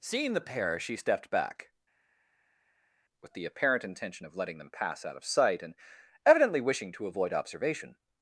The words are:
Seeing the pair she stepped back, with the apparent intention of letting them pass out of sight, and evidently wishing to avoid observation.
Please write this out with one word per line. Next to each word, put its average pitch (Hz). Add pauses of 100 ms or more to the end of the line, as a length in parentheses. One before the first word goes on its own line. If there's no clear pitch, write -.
Seeing 262
the 180
pair 98
she -
stepped -
back, - (1500)
with -
the 90
apparent 127
intention 92
of 78
letting 87
them 71
pass -
out 71
of -
sight, 101
and 120 (500)
evidently 277
wishing 120
to 104
avoid 90
observation. 117 (260)